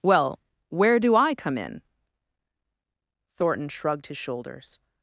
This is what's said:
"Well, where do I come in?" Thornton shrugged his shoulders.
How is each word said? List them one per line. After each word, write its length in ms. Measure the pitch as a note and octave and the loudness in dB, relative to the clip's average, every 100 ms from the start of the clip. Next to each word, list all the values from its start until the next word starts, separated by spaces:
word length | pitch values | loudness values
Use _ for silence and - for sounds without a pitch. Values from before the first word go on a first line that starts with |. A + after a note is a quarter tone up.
"Well, 360 | F#3 F3+ C3+ - _ _ _ | 6 4 4 -4 _ _ _
where 300 | E3 G#3+ A#3 | 0 2 4
do 160 | A#3+ | 4
I 200 | A3 D4 | 4 2
come 220 | C#4+ D#3+ B2+ | -2 -4 -6
in?" 240 | D2 C2+ _ _ _ _ _ _ _ _ _ _ _ _ _ _ _ _ | -8 -12 _ _ _ _ _ _ _ _ _ _ _ _ _ _ _ _
Thornton 320 | E3+ A#2+ D3 | -2 -2 -6
shrugged 380 | - D#3 D3 | -6 -6 -6
his 120 | - C#3+ | -10 -12
shoulders. 640 | - B2 B2+ C3 - - _ _ | -10 -10 -12 -18 -20 -20 _ _